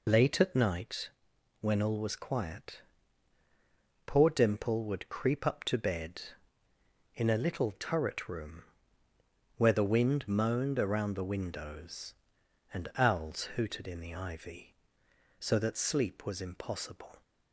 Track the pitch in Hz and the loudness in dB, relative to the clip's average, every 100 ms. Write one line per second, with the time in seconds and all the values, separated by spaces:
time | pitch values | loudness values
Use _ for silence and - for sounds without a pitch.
0 | - 110 135 - 190 131 110 87 101 - | 4 6 6 4 2 4 2 0 -6 -10
1 | - _ _ _ _ _ 107 104 107 107 | -12 _ _ _ _ _ 0 0 0 -2
2 | 107 - - 131 85 85 - - - _ | -4 -6 -4 -4 -4 -8 -14 -20 -20 _
3 | _ _ _ _ _ _ _ _ _ _ | _ _ _ _ _ _ _ _ _ _
4 | - 139 156 147 113 104 - 113 107 95 | 0 6 6 6 4 4 -2 -2 -2 -6
5 | - - 131 143 - - - 123 104 85 | -6 -2 0 0 -2 -4 -4 0 0 -2
6 | 80 - - - _ _ _ _ _ _ | -8 -12 -16 -20 _ _ _ _ _ _
7 | _ - 113 110 151 - 117 - - 165 | _ 0 2 2 0 0 -2 -2 -2 0
8 | 123 - - 85 76 82 - _ _ _ | -2 -4 -8 -8 -10 -14 -20 _ _ _
9 | _ _ _ _ _ - 113 107 101 113 | _ _ _ _ _ 4 6 6 4 4
10 | 123 143 98 101 113 120 139 131 101 107 | 4 2 0 0 2 0 0 0 0 0
11 | 104 95 92 101 90 76 76 76 85 - | 0 -2 -2 -2 -4 -6 -10 -10 -12 -14
12 | - _ _ _ _ _ _ - - - | -14 _ _ _ _ _ _ -8 -6 2
13 | 123 92 78 - - - 110 - 95 87 | 4 4 -4 -8 -6 -4 -4 -4 -8 -10
14 | 85 85 92 82 - - - _ _ _ | -8 -6 -6 -8 -12 -16 -20 _ _ _
15 | _ _ _ _ - 110 107 - - 147 | _ _ _ _ 0 0 0 -2 -2 0
16 | 104 - - 92 92 90 - 104 - - | 0 -2 -8 -6 -8 -8 -8 -6 -8 -12
17 | - - _ _ _ | -18 -20 _ _ _